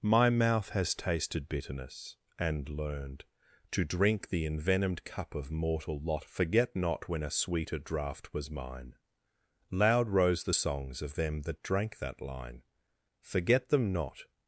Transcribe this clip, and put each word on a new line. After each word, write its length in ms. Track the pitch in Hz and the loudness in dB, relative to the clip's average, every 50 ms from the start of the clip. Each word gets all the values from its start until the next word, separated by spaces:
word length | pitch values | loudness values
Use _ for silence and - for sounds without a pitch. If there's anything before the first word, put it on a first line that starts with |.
| - | 4
My 280 | 104 107 117 123 120 | 4 6 6 6 6
mouth 380 | 120 117 117 117 117 110 101 - | 6 4 4 4 4 2 0 0
has 260 | - 101 90 - - | -2 0 0 0 -2
tasted 520 | - - 92 85 80 - - - 82 71 | -2 0 0 0 0 -2 -2 -4 -4 -2
bitterness, 680 | - 76 71 - - 71 67 65 64 - - - - - _ _ _ _ - | -2 -4 -4 -2 -4 -8 -8 -8 -10 -12 -14 -14 -16 -18 _ _ _ _ -2
and 280 | 87 82 78 76 69 | -2 0 0 0 -2
learned 560 | 78 76 76 76 73 73 71 69 69 67 - - _ _ _ _ _ - _ _ _ | -4 -4 -4 -4 -4 -4 -4 -6 -8 -10 -12 -14 _ _ _ _ _ -20 _ _ _
To 160 | - - 85 | -2 -2 0
drink 440 | 73 - 87 98 107 110 101 - - | 0 2 4 4 4 4 2 -2 -2
the 180 | - 85 78 | -2 0 0
envenomed 560 | 76 78 78 76 95 95 95 98 95 90 - _ | 0 -2 0 2 2 4 4 4 2 0 -4 _
cup 320 | - - - 82 _ - | -8 -8 -8 -8 _ -6
of 160 | 76 67 69 | -6 -4 -4
mortal 480 | 80 80 80 80 80 78 - - 78 71 | -2 0 0 0 0 0 -2 -4 -4 -4
lot; 240 | 73 80 78 73 - | -2 -2 -2 -2 -4
Forget 520 | - - - 92 82 90 113 123 - _ | -8 -2 0 0 4 4 2 2 2 _
not 320 | 92 90 85 80 - - | -2 0 0 -2 -2 -4
when 140 | - 85 78 | -4 -4 -2
a 80 | 76 73 | -2 -2
sweeter 480 | - - - - 87 82 78 - 82 | -2 -4 -2 0 0 -2 -2 -2 -6
draught 560 | 76 73 - 82 76 71 71 71 - - - - | -8 -4 -4 -4 -2 -2 -4 -6 -8 -12 -6 -6
was 160 | 78 73 73 | -6 -6 -4
mine, 460 | 76 71 64 64 64 64 64 62 - _ _ _ _ _ _ _ _ _ _ _ _ _ _ _ | -6 -6 -6 -8 -10 -10 -12 -14 -16 _ _ _ _ _ _ _ _ _ _ _ _ _ _ _
Loud 400 | 95 95 104 110 117 123 120 110 | 0 2 4 4 4 4 2 4
rose 340 | 98 95 90 90 90 85 - | 4 6 6 6 4 2 0
the 120 | - 87 | -2 -2
songs 480 | - - 80 71 69 67 65 64 - | 0 0 0 -2 -2 -4 -6 -6 -6
of 140 | 76 71 - | -8 -6 -2
them 260 | - 80 78 78 76 | -2 -2 0 -2 -2
that 220 | 71 78 76 _ - | -4 -6 -8 _ -2
drank 360 | - 95 98 107 107 - - | 0 0 0 0 -2 -6 -6
that 220 | - 65 60 - | -8 -8 -6 -8
line 420 | - 67 65 64 64 60 60 62 _ _ _ _ _ _ _ _ _ _ _ _ | -8 -8 -8 -8 -8 -10 -12 -14 _ _ _ _ _ _ _ _ _ _ _ _
Forget 500 | _ - - 95 87 101 120 135 - _ | _ -2 -2 0 4 4 4 4 4 _
them 220 | 151 139 120 98 | 2 2 4 2
not 320 | 92 87 76 64 - - - _ _ _ _ | 0 0 -2 -4 -6 -16 -20 _ _ _ _